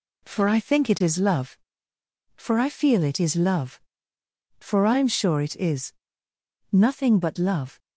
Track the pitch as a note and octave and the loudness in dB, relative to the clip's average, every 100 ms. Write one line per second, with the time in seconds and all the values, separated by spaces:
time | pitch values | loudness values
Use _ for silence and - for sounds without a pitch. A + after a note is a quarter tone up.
0 | _ _ - - G3+ A3 - D4 C4 G3 | _ _ -12 -2 0 0 0 0 0 0
1 | F3 D#3+ G3+ D#3 C3 - _ _ _ _ | 0 0 0 -2 -4 -14 _ _ _ _
2 | _ _ _ _ - A3+ C#4 - D4 A3 | _ _ _ _ -2 -2 -2 0 0 2
3 | D3 C#3+ E3 E3+ F3+ F3+ B2+ - _ _ | 0 -2 -2 0 0 -2 -4 -12 _ _
4 | _ _ _ _ _ _ - G3+ G#3 C4 | _ _ _ _ _ _ -2 0 2 2
5 | C4+ - F#3 D3+ D3 - F3+ C#3 - _ | 0 0 0 0 -4 -4 -4 -4 -8 _
6 | _ _ _ _ _ _ _ F#3+ A3+ - | _ _ _ _ _ _ _ 2 2 2
7 | C4+ G#3 E3 D#3+ F#3 F3 C3 - _ | 0 2 0 -2 -2 -2 -6 -12 _